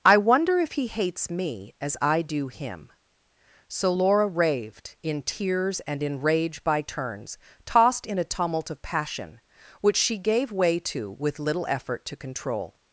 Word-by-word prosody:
I 200 - +11
wonder 265 - +5
if 340 -4 +1
he 275 -5 -1
hates 200 -7 -2
me 155 - -5
as 145 +1 -2
I 155 +3 +3
do 150 -3 -3
him?" 125 - -10 0.8
So 185 -1 +1
Laura 195 +3 +4
raved, 150 - -1
in 150 -3 -3
tears 185 - -1
and 145 0 -4
in 145 -2 -4
rage 160 0 +1
by 150 -2 +2
turns, 120 -7 -7 0.3
tossed 240 0 +5
in 205 -3 -4
a 175 -2 -2
tumult 165 -3 -1
of 155 - -9
passion, 150 -7 -5 0.4
which 205 0 +4
she 230 - +4
gave 220 +5 +1
way 175 -3 +3
to 105 - -5
with 145 +7 -4
little 150 +4 -1
effort 130 -2 -3
to - - -7
control. 130 -2 -6
165 Hz, 165 wpm, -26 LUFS, 145-200 Hz, 0.8 s, I